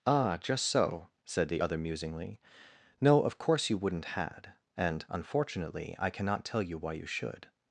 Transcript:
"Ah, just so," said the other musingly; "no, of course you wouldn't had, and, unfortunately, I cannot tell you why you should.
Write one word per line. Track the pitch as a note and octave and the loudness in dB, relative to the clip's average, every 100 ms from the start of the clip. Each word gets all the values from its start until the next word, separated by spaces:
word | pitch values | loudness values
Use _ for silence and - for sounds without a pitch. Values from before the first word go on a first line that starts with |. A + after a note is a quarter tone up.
| - | 6
"Ah, | C#3+ A#2 E2+ | 4 4 0
just | - C3 | -2 -2
so," | - C#3 E2 E2 - _ | 2 4 4 0 -10 _
said | - - D#2 | -4 0 2
the | E2 | 2
other | E2 D#2+ | 0 0
musingly; | E2 D#2+ D#2+ D#2+ F#2 G#2 _ - - - _ _ | -2 -4 -6 -6 -10 -12 _ -20 -20 -20 _ _
"no, | C#3 D3 | 6 6
of | - - | 4 -2
course | - D#3+ - | 0 0 2
you | G2+ | 0
wouldn't | F#2+ F2 | 0 -2
had, | - - E2 - - _ _ - | -4 -4 -4 -6 -20 _ _ -2
and, | F2 D#2+ - | 0 0 -4
unfortunately, | F2+ E2 C#3+ C#3+ F#2+ E2 E2+ D#2+ E2+ | -8 -2 -2 0 -4 -6 -6 -8 -4
I | F#2+ | -4
cannot | - G2+ G2+ | -2 -2 -2
tell | - A2+ | -2 -2
you | F2+ E2 | -2 -4
why | D#2+ | -6
you | D#2+ - | -6 -8
should. | - - - - _ _ | -6 -6 -8 -18 _ _